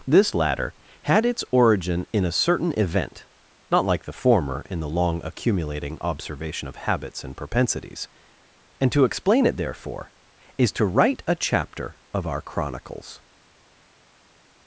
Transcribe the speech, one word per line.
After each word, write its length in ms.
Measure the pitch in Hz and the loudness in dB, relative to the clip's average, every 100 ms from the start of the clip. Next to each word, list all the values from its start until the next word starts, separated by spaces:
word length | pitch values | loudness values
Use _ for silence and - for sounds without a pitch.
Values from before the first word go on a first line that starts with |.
| - | 6
This 260 | 165 208 | 4 4
latter 400 | 90 78 65 62 - - - | 0 0 0 -4 -8 -20 -8
had 220 | - 180 | 2 2
its 180 | 233 240 - | 2 -4 0
origin 540 | 127 120 104 87 87 - | 4 6 4 2 -2 0
in 140 | 107 | 0
a 60 | 90 | 0
certain 420 | - - 175 165 | 0 0 0 0
event, 500 | - 92 90 71 - - _ _ _ _ | 0 2 0 -2 -10 -20 _ _ _ _
not 160 | 175 | 0
like 200 | 98 90 | 2 0
the 80 | - | -2
former 520 | - 127 107 71 67 - | 0 4 4 2 -6 -6
in 100 | 87 | -6
the 100 | 76 | -2
long 320 | 82 87 82 | 0 0 0
accumulating 720 | - - 123 98 76 73 73 78 | -6 -4 0 0 -2 -6 -8 -6
observation 680 | 85 73 - 71 80 - 69 | -6 -6 -8 -8 -8 -8 -10
of 80 | |
habits 480 | - - 85 69 - | -8 -4 -4 -4 -10
and 140 | 65 - | -12 -10
propensities, 720 | 78 120 127 - - - - _ _ _ _ _ _ _ | -2 0 0 -2 -8 -14 -14 _ _ _ _ _ _ _
and 120 | 131 | 0
to 120 | 143 | 4
explain 420 | 123 - - 247 | 2 2 2 4
it 120 | 233 69 | 2 0
therefore 560 | 76 - 73 50 - _ _ _ - - | -4 -6 -8 -10 -12 _ _ _ -16 0
is 160 | 120 | 0
to 120 | - | 2
write 380 | 104 101 214 - - | 0 4 2 0 -4
a 80 | |
chapter 600 | 170 - 104 78 - 65 - _ | -4 0 -2 -2 -8 -10 -12 _
of 120 | 98 82 | -4 -2
our 140 | 71 | -6
chronicles. 800 | - - 73 62 - 50 - - _ _ _ _ _ _ _ _ _ _ _ _ _ _ | -4 -4 -4 -6 -10 -14 -14 -20 _ _ _ _ _ _ _ _ _ _ _ _ _ _